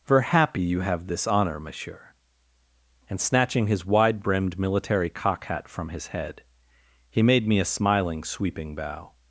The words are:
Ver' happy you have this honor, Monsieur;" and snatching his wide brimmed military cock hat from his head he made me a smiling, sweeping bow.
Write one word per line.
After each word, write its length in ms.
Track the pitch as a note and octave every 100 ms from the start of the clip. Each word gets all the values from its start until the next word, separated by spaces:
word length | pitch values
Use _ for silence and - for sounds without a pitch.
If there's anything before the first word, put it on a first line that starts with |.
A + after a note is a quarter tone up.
Ver' 160 | - C3+
happy 400 | B2 E3+ - F#2+
you 200 | F2 F2+
have 260 | F#2+ F2 F2+
this 200 | F2 -
honor, 320 | G#2 F#2 D2+
Monsieur;" 540 | D#2 - - - - _ _ _ _ _ _ _ _ _ _
and 100 | F#2+
snatching 480 | - B2+ B2 B2 G#2+
his 180 | G2+
wide 360 | F2+ G#2 A2+ A2
brimmed 360 | G2+ F#2+ F#2+ F2
military 520 | F#2+ G2 - G2+ E2+
cock 360 | - G2+ F2+
hat 220 | - D#2+ -
from 220 | - D#2+
his 180 | D#2+ -
head 360 | F2 D#2 - _ _ _ _ _ _ _
he 100 | A2+
made 240 | A2+ B2+
me 140 | A2 G#2
a 60 |
smiling, 580 | F#2 - G2+ G2+ F2+ D#2+
sweeping 500 | D#2+ - G2 D#2+ D#2
bow. 380 | D2+ D2 D2+ - _ _